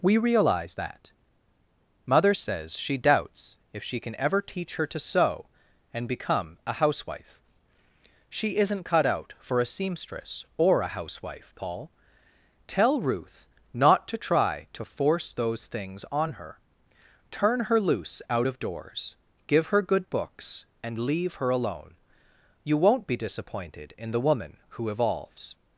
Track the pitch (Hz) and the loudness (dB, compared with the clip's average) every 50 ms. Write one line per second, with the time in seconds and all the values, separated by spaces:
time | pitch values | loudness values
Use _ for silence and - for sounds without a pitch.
0 | - 190 214 226 220 240 233 226 180 123 92 85 85 85 - - 87 - - - | 4 6 4 4 4 4 4 6 4 4 2 2 -2 -4 -4 -4 -6 -8 -10 -16
1 | - - _ _ _ _ _ _ _ _ _ _ _ _ _ _ _ _ _ _ | -20 -20 _ _ _ _ _ _ _ _ _ _ _ _ _ _ _ _ _ _
2 | _ - 127 156 170 202 202 - - - 98 82 78 80 - - - - 139 127 | _ 4 4 6 6 4 2 2 0 -2 -4 -4 -6 -8 -8 -8 -4 -4 -4 2
3 | - 143 143 104 82 - _ - - - - _ _ _ - 107 - - - 117 | 6 6 6 6 2 -4 _ -16 -16 -16 -16 _ _ _ -12 -10 -8 -6 -8 -6
4 | - 117 110 - 131 151 185 202 - - - 185 175 - - - 156 - - 151 | -6 -8 -6 -2 -2 0 0 0 -2 -4 -10 -10 -8 -8 -6 -6 -6 -4 -4 -4
5 | - - - 185 165 113 82 - - _ _ _ _ _ _ _ _ _ - 117 | -4 0 2 4 4 2 0 -4 -10 _ _ _ _ _ _ _ _ _ -8 -8
6 | 123 113 127 - - - 160 113 87 80 85 _ _ 120 117 - 156 151 147 - | -4 -4 -4 -6 -2 -2 0 0 -2 -6 -14 _ _ -8 -2 0 0 0 0 -2
7 | - - 76 - - - - _ _ _ _ _ _ _ _ _ _ _ _ _ | -6 -8 -12 -12 -14 -20 -20 _ _ _ _ _ _ _ _ _ _ _ _ _
8 | _ _ _ _ _ _ - - - 214 - 208 202 190 208 196 175 - 170 160 | _ _ _ _ _ _ -6 -4 -4 -2 2 2 2 2 0 -6 -2 2 2 4
9 | 143 131 101 82 76 _ - _ - - 127 123 123 - - - 190 - 180 - | 4 4 0 -2 -4 _ -20 _ -6 0 0 2 2 0 -2 -4 -4 -4 -4 -6
10 | - - - 80 - - - - - _ _ - 160 190 175 120 92 90 - 95 | -8 -10 -10 -10 -6 -4 -4 -4 -6 _ _ 2 4 4 6 4 2 -2 -4 -6
11 | 85 82 - - - 87 73 - - - _ - 95 90 87 98 135 - _ _ | -6 -6 -6 -6 -8 -12 -12 -12 -16 -20 _ -10 -8 -8 -8 -10 -12 -14 _ _
12 | _ _ _ _ _ _ _ _ _ _ _ _ _ - - 190 208 254 302 262 | _ _ _ _ _ _ _ _ _ _ _ _ _ -4 0 2 4 4 2 2
13 | 175 135 110 87 82 - - - - _ _ _ _ _ - 120 135 147 180 - | 0 0 -2 -2 -6 -14 -20 -20 -20 _ _ _ _ _ -2 4 6 6 6 6
14 | - - - 220 - - 175 151 117 95 76 76 80 _ - - 113 - - - | 2 -8 -8 -8 -2 0 2 2 2 0 -2 -6 -10 _ -12 -12 -12 -12 -4 0
15 | 139 147 165 170 - - - - 117 117 113 113 - - - 110 98 95 95 98 | 2 2 2 2 0 -2 0 0 -2 -2 -2 -4 -8 -8 -8 -8 -8 -8 -10 -12
16 | - - 135 147 160 160 123 98 85 78 - _ _ _ _ _ _ _ _ _ | -10 -6 -4 -4 -4 -4 -6 -10 -14 -16 -16 _ _ _ _ _ _ _ _ _
17 | _ _ _ _ _ _ - - 202 214 240 254 226 - 233 220 202 180 135 95 | _ _ _ _ _ _ -4 2 2 2 2 0 0 2 2 4 4 4 2 2
18 | 80 - - - - - 123 117 123 135 127 _ - 101 87 78 78 80 - - | 0 -2 -4 -4 -2 0 0 2 2 0 -2 _ -6 -6 -6 -6 -10 -10 -10 -10
19 | - - - _ _ _ _ _ _ - 143 156 160 - - 202 190 - 196 190 | -10 -10 -12 _ _ _ _ _ _ 2 2 2 4 4 2 2 4 4 2 0
20 | 185 _ - 113 87 - _ - - - - - - _ _ _ - 117 117 110 | 2 _ -2 -2 -2 -4 _ -10 -8 -8 -8 -8 -10 _ _ _ -8 -6 -4 -2
21 | 120 131 151 170 180 180 - - - 123 127 127 120 104 87 76 - - - _ | 0 0 0 0 -2 -4 -4 -2 0 0 2 2 0 -2 -4 -6 -12 -18 -20 _
22 | _ _ _ _ _ _ _ _ _ _ _ _ _ 147 151 151 165 196 247 254 | _ _ _ _ _ _ _ _ _ _ _ _ _ 0 2 6 6 6 4 4
23 | 190 - 127 110 117 101 - - 104 - - 104 90 85 - 73 76 - - - | 0 -2 -2 -2 -2 -4 -4 -6 -8 -8 -8 -8 -8 -8 -12 -14 -16 -16 -14 -10
24 | 113 113 113 120 127 156 147 117 85 71 - _ _ _ - - 113 110 104 110 | -8 -2 -2 0 2 2 2 0 -2 -10 -14 _ _ _ -10 -6 -4 -4 0 0
25 | 120 110 92 73 - _ _ - - - - _ _ _ _ | 0 0 0 -4 -8 _ _ -16 -16 -16 -16 _ _ _ _